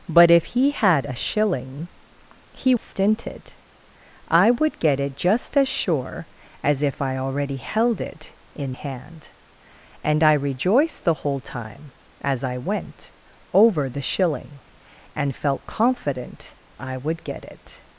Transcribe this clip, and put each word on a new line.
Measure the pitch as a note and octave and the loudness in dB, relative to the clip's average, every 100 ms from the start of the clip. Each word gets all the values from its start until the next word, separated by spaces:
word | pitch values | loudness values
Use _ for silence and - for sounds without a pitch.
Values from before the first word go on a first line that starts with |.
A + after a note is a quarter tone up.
| - | 4
But | D#3+ E3+ | 6 8
if | E3+ | 6
he | - A#3+ C#4 | 4 0 0
had | C#4 G3+ D3+ B2+ | 2 2 2 0
a | A#2+ | -6
shilling | - G#3+ G#3+ C3+ C3 C3+ E3+ - - - - - - - | -4 0 0 0 -4 -8 -10 -12 -20 -20 -20 -20 -20 -2
he | C4 B3 | 2 2
stint | - - G3 G#3+ - | 0 0 0 0 -4
it. | - - - _ _ _ - - - - | -10 -16 -20 _ _ _ -20 -20 -20 0
I | E3 G#3 | 4 4
would | A#3+ D4+ - | 4 0 2
get | D#3 C#3 | 0 2
it | C#3 C3 | -2 0
just | F3 A3+ - C#4 | 2 2 2 0
as | C4+ | 0
sure | - - D3 B2+ - E3 - - - | -2 0 0 -2 -8 -12 -18 -20 -6
as | C3+ C#3 | -2 0
if | C#3+ - | 0 -2
I | C3+ C3 | -2 -2
already | C3+ C3+ C#3 C#3 | -2 -2 -2 -4
held | - G#3+ A#3+ G3 | -4 0 0 0
it | B2+ - - - - | -4 -8 -12 -12 -16
in | - C3+ | -6 -4
hand. | B2+ D3+ B2+ B2 E3 - _ _ _ - - - - | -4 -6 -6 -10 -16 -18 _ _ _ -20 -20 -20 -6
And | D3+ D3+ | -2 2
I | D#3 | 4
rejoiced | D3+ C#3 C3 F#3 A3+ D#4+ - | 4 0 -2 2 2 2 -2
the | - D#3 | -2 0
whole | D3 C#3 | -2 -4
time, | - B2+ A2 B2 C#3+ - - _ | -6 -8 -8 -12 -18 -20 -20 _
as | C#3 C3 | -2 -2
I | C3 B2+ | -2 -4
went, | C#3+ G#3+ - - - - - - - | -2 -4 -6 -12 -14 -14 -20 -20 0
over | F#3+ A3+ E3 C3+ | 4 4 4 -2
the | C#3 | -4
shilling, | - - F3+ C3+ C3+ C#3+ - - - - - | -4 0 0 0 -8 -18 -20 -20 -20 -20 -12
and | C3 C#3+ - | -4 -2 0
felt | D3 C#3 - | -2 -2 -6
confident | - A#3+ B3+ - C3 B2 - - - _ - | 0 2 2 -2 -4 -8 -10 -14 -14 _ -12
I | C3 C3 | -8 -4
would | C#3 E3 | -4 -4
get | - - | -6 -8
it. | - - - - - | -10 -12 -12 -14 -20